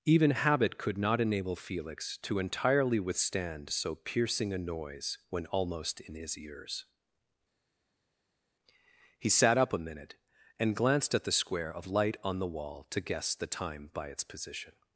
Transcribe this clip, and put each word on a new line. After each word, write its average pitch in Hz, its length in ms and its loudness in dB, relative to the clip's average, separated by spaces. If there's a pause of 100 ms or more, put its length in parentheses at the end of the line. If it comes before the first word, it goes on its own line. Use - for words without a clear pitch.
Even 156 260 8
habit 131 480 2
could 98 180 -2
not 110 240 2
enable 98 340 0
Felix 80 600 -8
to 101 220 -4
entirely 127 600 2
withstand 87 680 0
so - 240 -2
piercing 110 580 0
a 95 60 -2
noise 80 640 -6 (100)
when 85 180 -4
almost 87 520 -2
in - 160 -14
his 80 240 -6
ears. 76 460 -12 (2250)
He - 80 0
sat 117 300 6
up 127 160 4
a 95 40 -2
minute, 80 380 -10 (420)
and 110 180 2
glanced 135 400 2
at - 80 2
the 95 80 0
square 85 420 -2
of 87 140 -10
light 104 360 2
on 92 140 -2
the 95 80 0
wall 73 460 -8
to 104 80 -2
guess 80 340 -4
the 82 140 -6
time 76 460 -8
by 76 140 -6
its - 160 -4
position. - 500 -10 (220)